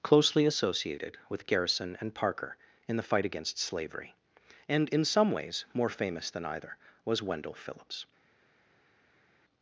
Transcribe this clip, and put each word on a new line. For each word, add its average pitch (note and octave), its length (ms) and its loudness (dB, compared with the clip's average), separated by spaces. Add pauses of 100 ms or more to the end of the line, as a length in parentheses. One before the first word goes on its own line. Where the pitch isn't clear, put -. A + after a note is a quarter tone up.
Closely D3+ 420 6
associated F2+ 720 -2 (120)
with - 160 -6
Garrison F2+ 540 0
and A2 160 -6
Parker - 400 -2 (320)
in A#2 100 0
the A2 60 0
fight G2+ 220 2
against E2 340 -6
slavery, - 560 -6 (540)
and D3+ 200 2
in D3+ 140 2
some G#3+ 280 4
ways D#2+ 420 -4
more A#2+ 160 2
famous F2+ 420 -4
than E2+ 140 -6
either, D#2 320 -8 (280)
was A2 160 0
Wendell E2 340 -4
Phillips. - 500 -12 (1600)